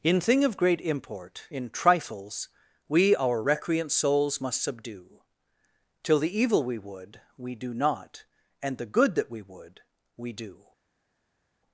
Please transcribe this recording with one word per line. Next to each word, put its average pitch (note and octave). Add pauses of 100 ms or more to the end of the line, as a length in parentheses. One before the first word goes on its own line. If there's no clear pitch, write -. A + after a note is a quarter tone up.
In F3
thing C4
of A#3+
great F3
import, A2+
in B2+
trifles, A2 (400)
We F#3+
our B2
recreant D3+
souls C#3+
must C3
subdue G#2+ (800)
Till D#3
the F3+
evil A3
we A#2+
would G2 (180)
we B2
do A#2+
not B2 (360)
And C3+
the B2
good G3+
that C#3
we A2+
would F#2 (340)
we A#2+
do. G#2 (1080)